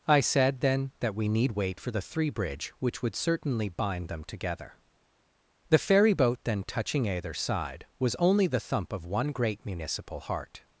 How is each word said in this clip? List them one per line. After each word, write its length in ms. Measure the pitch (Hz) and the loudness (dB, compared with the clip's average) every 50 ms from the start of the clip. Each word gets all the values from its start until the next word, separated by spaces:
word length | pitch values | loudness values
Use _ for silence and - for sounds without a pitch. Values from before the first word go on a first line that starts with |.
| _ | _
I 120 | - 151 143 | 4 4 4
said 420 | 131 - - 139 131 135 135 127 | 4 4 2 4 4 4 2 2
then 300 | 143 135 131 135 135 135 _ _ | 0 2 2 0 -2 -4 _ _
that 160 | - 113 98 | -4 -2 0
we 140 | 107 107 104 | 0 0 2
need 220 | 107 110 120 127 | 2 2 2 2
wait 280 | 104 104 98 92 92 - | 2 0 0 -2 -2 -4
for 120 | - 123 | -6 -4
the 100 | 104 104 | -4 -4
three 280 | - - - 160 156 151 | -4 -4 -4 -2 -2 -2
bridge 440 | 113 - 98 78 69 71 - - - _ | -2 -2 -4 -4 -4 -6 -8 -12 -8 _
which 220 | 131 123 - - | -4 -4 -2 -2
would 140 | - 117 - | -4 -4 -4
certainly 540 | - - 165 165 160 - 147 123 113 107 101 | -2 0 0 0 0 0 -2 -2 0 -2 -4
bind 400 | 85 - 107 101 92 87 87 82 | -2 -4 -2 -2 -2 -4 -4 -6
them 140 | 90 80 78 | -6 -8 -8
together. 500 | - - 90 - 90 85 - 71 - - _ _ _ _ _ _ _ _ _ _ _ _ _ _ _ _ _ _ _ | -10 -10 -6 -4 -4 -4 -6 -8 -16 -16 _ _ _ _ _ _ _ _ _ _ _ _ _ _ _ _ _ _ _
The 80 | 160 | 2
ferry 360 | 151 - - 196 196 208 220 190 | 2 4 4 6 6 6 6 4
boat 260 | - 131 120 127 - _ | 4 4 2 2 0 _
then 200 | 120 107 101 92 | -2 -2 -2 -4
touching 440 | - - 117 110 - - 143 120 | -4 -4 -4 -4 -2 0 0 0
either 260 | 104 92 90 82 85 80 | 0 0 -2 -4 -6 -6
side 520 | - - - 110 90 78 69 65 - - _ _ | -6 -4 -2 -2 -2 -2 -4 -8 -12 -16 _ _
was 180 | _ 127 120 - | _ -2 -2 2
only 320 | - 170 180 196 202 196 | 4 4 4 6 4 4
the 120 | 160 123 110 | 2 2 -2
thump 320 | - - 139 113 - - | -2 0 -2 -2 -2 -2
of 140 | 110 92 82 | -6 -6 -4
one 260 | 87 95 107 131 147 | -2 -2 0 0 0
great 340 | 143 - 120 110 104 - _ | 0 0 0 0 0 -4 _
municipal 540 | 104 95 85 80 78 - - - - 82 73 | -6 -4 -4 -4 -4 -6 -8 -6 -8 -10 -8
heart. 440 | - - 95 78 - _ - - _ _ _ _ | -4 -4 -4 -4 -4 _ -16 -20 _ _ _ _